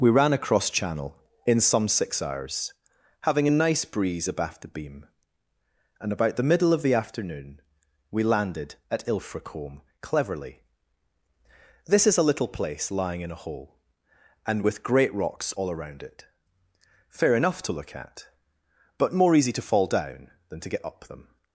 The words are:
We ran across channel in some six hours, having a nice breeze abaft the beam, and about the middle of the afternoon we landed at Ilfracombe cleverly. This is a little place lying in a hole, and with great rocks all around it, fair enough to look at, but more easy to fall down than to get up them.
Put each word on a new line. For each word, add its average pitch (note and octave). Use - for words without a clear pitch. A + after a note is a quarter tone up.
We A#2+
ran C#3
across -
channel D2+
in A#2
some A2
six -
hours, C#2
having D3
a D3
nice D#3
breeze F2+
abaft E2
the -
beam, C#2+
and G#2+
about A2
the C3
middle E3+
of D3+
the C3+
afternoon D#2+
we A2
landed G2
at -
Ilfracombe D#2
cleverly. E2+
This G3+
is G3+
a D#3+
little C#3
place D2+
lying F#2
in E2+
a D#2+
hole, C#2
and G#2+
with G#2
great C3
rocks -
all F#2+
around D2
it, -
fair C#3
enough D#3+
to -
look D2
at, -
but F3
more F3
easy C3
to -
fall G2
down C#2
than D#2+
to F2+
get -
up -
them. C2